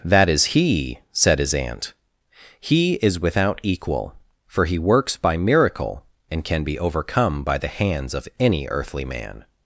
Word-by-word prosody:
"That 95 +1 +6
is 75 -1 +6
he," 80 - +1
said - - +5
his 70 +1 +1
aunt; 65 -4 -5 0.7
"he 170 +4 +2
is 100 -5 +1
without 95 +4 0
equal, 95 -4 -4 0.3
for - - 0
he 85 +1 -2
works 125 +10 +2
by 85 -3 0
miracle, 90 - +1 0.3
and 80 0 -5
can 80 -1 -2
be 75 0 -5
overcome 80 -4 -1
by - - -1
the - - -5
hands 80 -11 -3
of - - -7
any 105 - +1
earthly 70 -1 -6
man." 60 -2 -11
85 Hz, 160 wpm, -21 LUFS, 75-100 Hz, 0.7 s, That